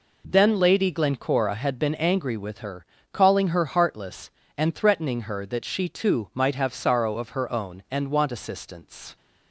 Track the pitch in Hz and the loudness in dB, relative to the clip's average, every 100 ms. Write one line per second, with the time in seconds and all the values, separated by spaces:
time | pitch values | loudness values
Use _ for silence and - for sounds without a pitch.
0 | _ _ - 190 214 208 180 190 185 165 | _ _ 0 4 4 4 4 4 2 0
1 | 147 139 - 131 104 107 139 127 147 151 | 0 -2 0 0 0 0 -4 -2 -2 0
2 | 165 190 143 113 101 104 107 90 _ _ | 0 0 -2 -4 -6 -8 -10 -10 _ _
3 | _ - 190 196 190 175 156 175 175 107 | _ 4 6 6 2 0 0 2 2 0
4 | 95 - - _ _ - 156 - 208 202 | -10 -12 -20 _ _ -2 -2 2 2 2
5 | 156 120 107 101 98 120 - - 180 - | 0 -4 -4 -6 -4 -6 -4 -4 -4 -2
6 | 220 139 104 131 135 131 131 - 143 123 | 0 0 -2 -2 -2 0 -4 -2 0 2
7 | 113 107 120 135 127 117 95 90 - 139 | 0 -2 -6 -6 -2 -4 -4 -10 -8 -6
8 | 139 147 147 120 - 95 - 87 85 - | -2 0 0 -4 -8 -10 -10 -16 -16 -20
9 | - - _ _ _ | -20 -20 _ _ _